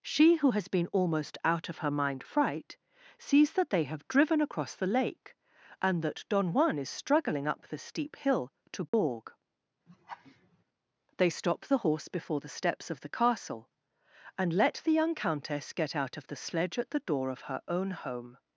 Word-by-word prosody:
She, 320 Hz, +4 st, +6 dB
who 285 Hz, -4 st, +4 dB
has 210 Hz, -3 st, -2 dB
been 175 Hz, -2 st, +1 dB
almost 165 Hz, -6 st, 0 dB
out 165 Hz, 0 st, +1 dB
of 170 Hz, -, -8 dB
her 150 Hz, -, -1 dB
mind 140 Hz, -2 st, -1 dB
fright, 295 Hz, -1 st, -1 dB, 0.4 s
sees 295 Hz, +1 st, +5 dB
that 370 Hz, -2 st, +1 dB
they 175 Hz, -6 st, +2 dB
have 145 Hz, +1 st, -8 dB
driven 305 Hz, +3 st, +5 dB
across 300 Hz, -, -2 dB
the 185 Hz, -, -2 dB
lake 255 Hz, +6 st, -1 dB, 0.5 s
and 185 Hz, -3 st, +2 dB
that 155 Hz, -, -4 dB
Don 200 Hz, -5 st, +2 dB
Juan 150 Hz, -, +4 dB
is 135 Hz, -, -5 dB
struggling 215 Hz, -, +1 dB
up 150 Hz, -, -3 dB
the 150 Hz, -, -7 dB
steep 295 Hz, -, -7 dB
hill 270 Hz, -, 0 dB, 0.2 s
to 180 Hz, -, -5 dB
Borg. 145 Hz, -, -1 dB, 1.9 s
They 180 Hz, -1 st, +6 dB
stop 170 Hz, +1 st, -2 dB
the 275 Hz, -1 st, +4 dB
horse 155 Hz, -7 st, 0 dB
before 160 Hz, -4 st, -4 dB
the 150 Hz, -, -14 dB
steps 175 Hz, +3 st, -2 dB
of 165 Hz, -6 st, -6 dB
the 145 Hz, -, -12 dB
castle, 235 Hz, -, 0 dB, 0.7 s
and 180 Hz, -3 st, +1 dB
let 210 Hz, -, +3 dB
the 320 Hz, -, +3 dB
young 320 Hz, +1 st, +3 dB
countess 145 Hz, -, -3 dB
get 160 Hz, -3 st, -2 dB
out 140 Hz, -2 st, -2 dB
of 145 Hz, -, -12 dB
the 145 Hz, -, -8 dB
sledge 170 Hz, -, -3 dB
at 240 Hz, -, -2 dB
the 295 Hz, 0 st, -2 dB
door 135 Hz, -7 st, -1 dB
of 130 Hz, 0 st, -7 dB
her -, -, -5 dB
own 185 Hz, +3 st, -1 dB
home. 125 Hz, -6 st, -8 dB
175 Hz, 185 wpm, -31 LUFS, -, 1.9 s, She